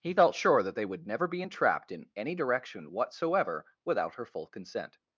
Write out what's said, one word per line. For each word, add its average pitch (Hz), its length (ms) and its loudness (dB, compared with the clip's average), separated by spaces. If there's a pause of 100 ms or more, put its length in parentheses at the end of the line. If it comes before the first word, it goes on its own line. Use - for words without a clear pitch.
He 175 120 -6
felt 175 240 6
sure 135 260 6
that 95 140 -2
they 107 80 -2
would 92 220 -8
never 104 200 -2
be 90 160 -6
entrapped 92 500 0
in 85 260 -10
any 131 200 -4
direction 123 560 -2
whatsoever 123 760 -2 (200)
without 95 300 -2
her 120 100 -8
full 78 220 -10
consent. 92 500 -10 (200)